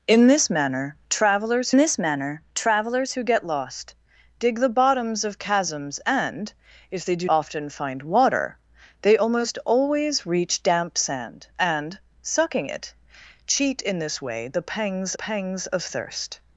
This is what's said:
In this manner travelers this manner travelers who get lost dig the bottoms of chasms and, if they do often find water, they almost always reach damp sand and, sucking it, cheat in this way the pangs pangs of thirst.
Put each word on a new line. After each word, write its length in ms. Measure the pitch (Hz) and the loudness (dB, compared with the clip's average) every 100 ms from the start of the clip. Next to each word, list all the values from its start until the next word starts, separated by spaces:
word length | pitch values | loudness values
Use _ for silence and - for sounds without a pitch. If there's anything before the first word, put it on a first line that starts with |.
| - | 6
In 180 | 226 | 8
this 240 | 240 302 - | 8 6 4
manner 460 | 165 139 131 139 - _ | 0 0 -2 -6 -10 _
travelers 600 | - 214 202 220 240 247 | 2 2 2 0 -2 4
this 220 | 262 311 - | 4 4 2
manner 440 | 165 143 139 151 _ | -2 -2 -4 -8 _
travelers 580 | - 226 214 220 247 262 | -4 2 2 0 -4 -4
who 120 | 254 | -4
get 200 | 240 226 | 0 0
lost 520 | 170 147 127 - - _ _ _ _ _ | 0 -4 -4 -10 -16 _ _ _ _ _
dig 220 | 240 226 | 0 2
the 80 | 262 | 2
bottoms 560 | 226 262 262 226 214 | 4 4 2 -2 -4
of 160 | 214 196 | -6 -6
chasms 580 | 190 202 175 151 143 - 214 | 0 0 0 -6 -8 -6 -2
and, 460 | 262 147 - 208 _ _ - _ | 0 -2 -6 -10 _ _ -20 _
if 120 | 185 | -8
they 120 | 185 175 | -4 -2
do 120 | 175 | 2
often 400 | 160 147 156 147 | 0 0 -8 -8
find 340 | - 139 131 | -6 -6 -6
water, 540 | 147 202 254 113 65 - _ _ - _ | 0 4 4 2 -2 -8 _ _ -20 _
they 160 | 202 214 | 4 6
almost 420 | 226 233 233 - | 4 0 -2 -6
always 600 | - 240 277 294 302 285 | 2 2 4 0 0 -4
reach 380 | 175 175 175 - | -2 -2 0 -2
damp 340 | 190 170 170 - | 2 2 0 -4
sand 520 | - 135 113 - - - | -4 -4 -8 -14 -20 -4
and, 420 | 180 151 151 196 _ _ | -2 0 -4 -12 _ _
sucking 480 | - - 320 202 139 | -4 -2 0 -2 -6
it, 240 | - - _ _ - - _ - | -10 -12 _ _ -20 -20 _ -4
cheat 340 | - 277 262 | 0 0 -2
in 160 | 202 185 | -4 -4
this 240 | 151 - | -4 -6
way 260 | 131 113 120 | -6 -6 -4
the 140 | 175 | -6
pangs 540 | 165 214 208 185 190 | -6 -4 -4 -4 -6
pangs 540 | - - 214 185 185 - | -6 -6 -6 -4 -8 -4
of 180 | 185 | -4
thirst. 560 | - 135 - - - - _ | -4 -8 -8 -10 -12 -14 _